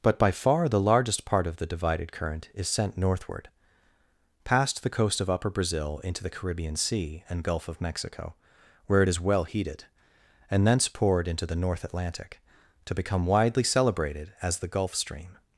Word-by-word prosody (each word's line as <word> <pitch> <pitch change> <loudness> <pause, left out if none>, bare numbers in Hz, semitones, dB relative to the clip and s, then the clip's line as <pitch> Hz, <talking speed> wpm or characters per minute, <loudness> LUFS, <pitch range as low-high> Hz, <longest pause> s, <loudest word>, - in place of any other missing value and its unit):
But 110 -2 +4
by 100 -3 +5
far 145 - +3
the 105 -7 +3
largest 110 +1 +4
part 95 -4 +2
of 85 0 -6
the 80 - -5
divided 85 -1 -2
current 80 +1 -7
is 95 -3 -5
sent 105 -1 0
northward, 95 0 -2 0.9
past 130 +3 +3
the 125 - -1
coast 110 -5 +1
of 95 - -2
upper 90 +3 -1
Brazil 80 -6 -2
into 90 -2 -6
the - - -4
Caribbean 85 -4 -6
Sea 80 -1 -1
and 85 -1 -5
Gulf 85 0 -3
of 85 0 -10
Mexico, 85 -2 -6 0.5
where 100 -1 +6
it 95 - +3
is 90 -2 +2
well 95 +1 +2
heated, 100 +5 -6 0.6
and 100 0 +3
thence 120 +3 +6
poured 90 -4 +1
into 85 -1 -3
the 85 0 -4
North 90 0 -2
Atlantic, 90 -1 -7 0.5
to - - -5
become 95 -1 -1
widely 115 +6 +4
celebrated 90 - +1
as 90 -1 -1
the 90 - -7
Gulf 95 0 -2
Stream. 90 +6 -4
90 Hz, 180 wpm, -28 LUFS, 85-100 Hz, 0.9 s, where